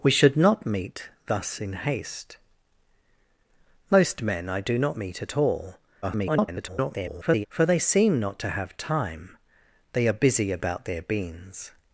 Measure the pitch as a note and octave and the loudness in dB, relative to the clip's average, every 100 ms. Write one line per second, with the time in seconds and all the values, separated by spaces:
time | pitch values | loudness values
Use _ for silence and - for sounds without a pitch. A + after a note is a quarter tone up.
0 | C#3 - C#3+ D3+ F#3 G#3+ A#2+ G2+ F2+ - | 4 6 6 6 4 4 -2 -4 -6 -12
1 | - _ - G#2 - - G2+ F#2+ C#3+ B2 | -18 _ -4 -4 -2 -8 -8 -4 -4 -4
2 | E2 - - - _ _ _ _ _ _ | -8 -14 -16 -20 _ _ _ _ _ _
3 | _ _ _ _ _ _ _ _ _ F#3+ | _ _ _ _ _ _ _ _ _ 6
4 | F3 - A2 F2 F2+ F#2+ G2+ A#2+ C#3+ D3+ | 6 0 -4 -4 -4 -4 0 0 0 -2
5 | F#2+ - G#2+ C#3+ C#3+ D#2+ E2 - _ _ | -8 -8 -6 0 0 0 -6 -16 _ _
6 | F#2+ G#2+ G2 D#3 - F2 - - C#3 - | -4 -2 0 2 0 -4 -8 -4 -4 -4
7 | F2+ - - A2+ G#2 - E3 F3 - G3 | -8 -6 0 0 0 0 2 2 2 4
8 | A3 C#3 G2+ G2 G#2 F2 F#2 - - D#3 | 4 4 0 -4 -4 -4 -6 -10 -4 -2
9 | G2 D#2+ F2+ - _ _ _ _ _ B2 | -2 -8 -16 -20 _ _ _ _ _ 0
10 | A#2 G#2 C#3 A#2 G2+ F2+ F2+ F2 - E2+ | 2 4 2 4 -2 -2 -4 -4 -6 -8
11 | E2 G#2+ F2 E2 F#2+ - - - _ | -4 -4 -4 -10 -16 -18 -18 -20 _